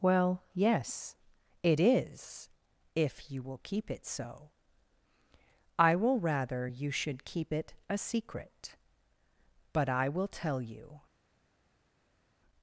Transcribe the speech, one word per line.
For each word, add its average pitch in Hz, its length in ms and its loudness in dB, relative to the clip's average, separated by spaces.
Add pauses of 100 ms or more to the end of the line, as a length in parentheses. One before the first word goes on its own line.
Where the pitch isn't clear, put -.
"Well; 185 420 4 (100)
yes; 185 600 0 (460)
it 160 180 4
is, - 720 2 (460)
if 156 360 0
you 131 120 -6
will 131 200 -10
keep - 280 -4
it - 140 -8
so. 131 440 -10 (1300)
I 165 180 6
will 233 240 2
rather 135 480 0
you 127 260 -6
should 139 340 -6
keep - 280 -4
it 156 220 -4 (160)
a 202 80 -2
secret. - 800 -6 (960)
But 139 160 2
I 131 200 0
will 185 200 -2
tell 139 320 -4
you." 113 400 -12 (1600)